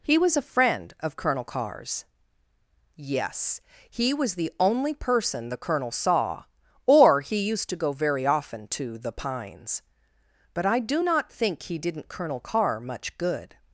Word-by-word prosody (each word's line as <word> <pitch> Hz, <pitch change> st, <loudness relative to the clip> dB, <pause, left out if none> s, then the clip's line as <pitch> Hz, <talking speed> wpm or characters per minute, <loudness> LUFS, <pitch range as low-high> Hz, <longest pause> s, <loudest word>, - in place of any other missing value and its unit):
He 300 Hz, +2 st, +5 dB
was 350 Hz, -1 st, +5 dB
a 290 Hz, -, +3 dB
friend 255 Hz, -1 st, +2 dB
of 160 Hz, -2 st, -4 dB
Colonel 130 Hz, -3 st, -1 dB
Carr's?" -, -, -5 dB, 0.9 s
"Yes, 140 Hz, -3 st, -3 dB, 0.3 s
he 245 Hz, +3 st, +1 dB
was 270 Hz, -10 st, 0 dB
the 165 Hz, -2 st, -3 dB
only 245 Hz, +11 st, +3 dB
person 240 Hz, -, 0 dB
the 125 Hz, -, -5 dB
Colonel 145 Hz, -7 st, -2 dB
saw, 180 Hz, +8 st, +1 dB, 0.4 s
or 275 Hz, -, +9 dB
he 205 Hz, +9 st, -2 dB
used 210 Hz, 0 st, -1 dB
to 185 Hz, -, -2 dB
go 160 Hz, -4 st, -1 dB
very 140 Hz, -2 st, 0 dB
often 140 Hz, -7 st, 0 dB
to 120 Hz, -5 st, -4 dB
'The 115 Hz, +1 st, -6 dB
Pines.' 130 Hz, -2 st, -6 dB, 0.7 s
But 175 Hz, -, -2 dB
I 230 Hz, +5 st, +4 dB
do 280 Hz, +8 st, 0 dB
not 330 Hz, -5 st, +1 dB
think 210 Hz, -, -2 dB
he 170 Hz, -, -5 dB
didn't 160 Hz, -1 st, -5 dB
Colonel 155 Hz, -8 st, -6 dB
Carr 215 Hz, -, 0 dB
much 125 Hz, 0 st, -8 dB
good." 175 Hz, -, -4 dB
175 Hz, 160 wpm, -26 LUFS, -, 0.9 s, or